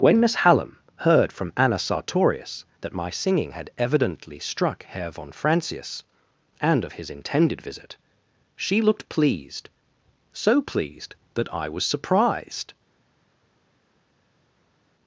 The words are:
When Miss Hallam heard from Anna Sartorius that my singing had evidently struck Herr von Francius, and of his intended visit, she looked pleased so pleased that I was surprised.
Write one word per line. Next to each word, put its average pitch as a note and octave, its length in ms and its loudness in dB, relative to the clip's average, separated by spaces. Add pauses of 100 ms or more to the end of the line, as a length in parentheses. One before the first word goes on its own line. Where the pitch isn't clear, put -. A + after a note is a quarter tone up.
When F#3 180 6
Miss A3+ 140 4
Hallam C3 440 4 (180)
heard D3 360 4
from F2 240 -8
Anna A#2+ 220 4
Sartorius - 880 -2 (160)
that - 140 -8
my F2 160 -4
singing D3 400 -2
had D2+ 260 -10
evidently A#2+ 600 0
struck - 440 -4
Herr F2 280 -8
von D2+ 200 -12
Francius, - 720 -2 (580)
and D3 240 2
of D2 80 -12
his D#2+ 180 -12
intended F2+ 500 0
visit, - 360 -14 (600)
she - 240 0
looked G#3+ 280 2
pleased F#2 640 -2 (600)
so C4+ 300 2
pleased D2 540 -6 (180)
that - 180 -4
I D#2+ 160 -4
was D#2+ 160 -6
surprised. - 880 0 (2250)